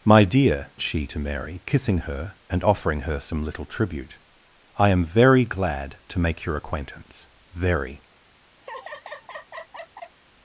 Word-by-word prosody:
"My 110 0 +10
dear," 100 - +3
she 75 -4 -1
to 75 - -7
Mary, 75 +5 -7
kissing 120 - +2
her, 85 +7 -8
and 90 0 -2
offering 90 -7 +2
her 75 -4 -4
some 75 +2 -2
little 75 - -8
tribute, - - -5 0.6
"I 100 - +6
am 90 -3 +4
very 125 +9 +7
glad 80 - -4
to - - -5
make 85 -1 -1
your - - -3
acquaintance; - - -9 0.2
very. 90 -4 -2
90 Hz, 125 wpm, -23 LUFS, 75-100 Hz, 0.6 s, My